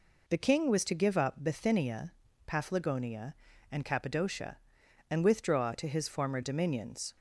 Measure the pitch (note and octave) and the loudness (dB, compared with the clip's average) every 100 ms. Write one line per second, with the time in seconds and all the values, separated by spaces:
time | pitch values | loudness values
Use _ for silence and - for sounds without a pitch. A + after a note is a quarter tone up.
0 | _ _ _ E3+ - C#4+ D#4 G3+ - E3 | _ _ _ 0 4 4 4 2 2 2
1 | G3+ F#3 C3+ - D3 - A3 A3 B2+ A2+ | 2 4 0 0 -4 0 2 2 0 -4
2 | D#3 - _ _ - D#3 - F#3 D#3+ C3 | -8 -14 _ _ -4 -4 0 -2 0 -2
3 | B2 A2 A#2 - - - - D3 C3 C3 | -4 -6 -8 -12 -20 -20 -8 -6 -2 -2
4 | C3+ D3+ F#3+ - - - - _ _ - | 0 0 -2 -2 -8 -10 -20 _ _ -20
5 | _ D#3+ F3+ A3 - C#3+ A#2+ - D#3+ D#3 | _ 2 4 4 2 2 2 -4 -4 -4
6 | D3 - C#3 C3 B2+ C#3 F3 B2+ G2 - | -4 -4 -2 -2 -2 0 0 0 -4 -10
7 | - - | -12 -12